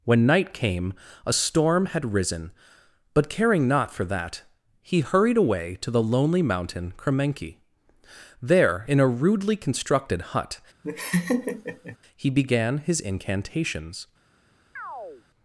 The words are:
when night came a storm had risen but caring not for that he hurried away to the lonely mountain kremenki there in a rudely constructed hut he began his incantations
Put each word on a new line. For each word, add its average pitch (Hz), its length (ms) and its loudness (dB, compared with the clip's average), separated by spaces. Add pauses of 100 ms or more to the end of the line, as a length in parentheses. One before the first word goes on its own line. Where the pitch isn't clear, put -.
when 117 220 6
night 170 280 4
came 92 400 -2 (320)
a - 80 -2
storm 170 560 2
had 131 260 -4
risen 85 400 -4 (600)
but 147 160 2
caring 190 380 2
not 127 260 0
for - 120 -4
that 90 380 -6 (380)
he 175 200 0
hurried 220 360 2
away 92 440 0
to 123 100 -6
the 117 100 2
lonely 135 400 2
mountain 90 560 -2
kremenki 139 600 -2 (840)
there 120 460 4
in 139 120 4
a 135 80 6
rudely 196 480 2
constructed 131 760 -2
hut - 280 -6 (1500)
he - 140 -2
began 123 500 0
his 156 220 -2
incantations 95 1080 -6 (1400)